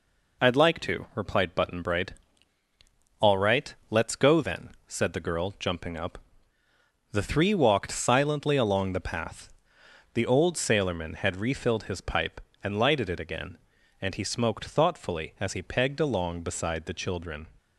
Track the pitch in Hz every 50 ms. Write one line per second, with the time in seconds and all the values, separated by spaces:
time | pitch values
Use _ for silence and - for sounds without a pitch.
0 | _ _ _ _ _ _ _ _ 127 127 120 139 160 165 160 - - - 90 -
1 | 95 - - 113 98 - - 104 92 85 - - 87 - - 87 82 87 85 87
2 | 90 - - - _ _ _ _ _ _ _ _ _ _ _ _ _ _ _ _
3 | _ _ _ _ - 104 98 95 98 104 117 143 - - - _ _ _ 110 110
4 | 113 - - - - 139 165 165 127 95 85 - 80 - - - _ _ - -
5 | 110 90 - 92 82 87 85 85 87 98 - - - 98 90 85 - 87 85 80
6 | 82 92 _ - _ _ _ _ _ _ _ _ _ _ _ _ _ _ _ _
7 | _ _ - 104 - - - 147 170 202 214 185 139 113 101 98 - - - -
8 | - - 120 131 143 147 151 143 - 147 143 139 120 101 98 98 95 95 90 90
9 | - - - 82 82 - - - - - - _ _ _ _ _ - - - -
10 | _ _ _ 123 113 98 123 139 165 180 160 - - - 117 104 98 90 87 82
11 | 80 80 85 - - 98 90 92 104 123 139 - - 123 113 107 - - 98 -
12 | _ - - 85 82 82 _ - - _ _ _ - 98 101 104 113 139 156 139
13 | 113 90 87 80 82 82 82 80 78 92 90 - _ _ _ _ _ _ _ _
14 | - 98 - - 98 - - - 120 113 104 - - - - 143 156 180 165 -
15 | - - 87 80 80 - _ _ 104 95 - 98 87 _ - 127 123 139 143 139
16 | 160 147 113 92 87 85 85 87 85 87 - - - 85 80 82 80 - 90 -
17 | - 101 92 85 82 85 76 76 76 - - _ _ _ _